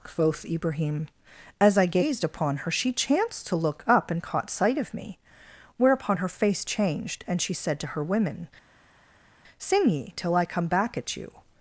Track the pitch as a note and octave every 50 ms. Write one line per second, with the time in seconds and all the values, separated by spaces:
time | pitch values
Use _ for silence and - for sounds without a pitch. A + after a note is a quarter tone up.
0 | _ - - - D#3+ D#3+ D3+ - - - E3 D#3+ - E3 D3+ D3+ D#3 D3+ D3+ D3
1 | D#3 - _ _ _ - - - - - _ _ G3 G#3 F#3+ G3+ F#3 F3+ - G#3+
2 | C4 D#4 C4+ - - - - - D#3+ C#3+ C#3 C#3 - E3 - - - - - -
3 | - - C#4 F4 A4 A#4 - - - - F#3+ E3 E3 D#3 D3 - - - A#3+ G#3
4 | - - E3+ E3+ - - - - - - - - F#3 G#3+ C4+ D4 A3+ - - -
5 | - - F#3 _ _ _ - - - - - - - - _ - B3 C4 C4+ C4
6 | - - G3 D3+ F#3 F3 - - A3 G#3 G3 - - - - - G#3 F3+ D3+ -
7 | - - - - - - F3+ F3 - - F3 - - F3 D3 D3 - C#3 - D#3
8 | D3 E3 F#3+ A3+ G#3+ D3+ A2+ - E3+ - _ - _ _ _ _ _ _ _ _
9 | _ _ _ _ _ _ _ _ _ - _ _ - - F#4+ G4+ G4 A#3+ E3 C#3
10 | B2 - - - - F3 F3 F3 F3 - - F3+ E3+ E3 F3+ F#3 G#3+ A#3+ - D#3
11 | - - - - - - - - _ _ _ _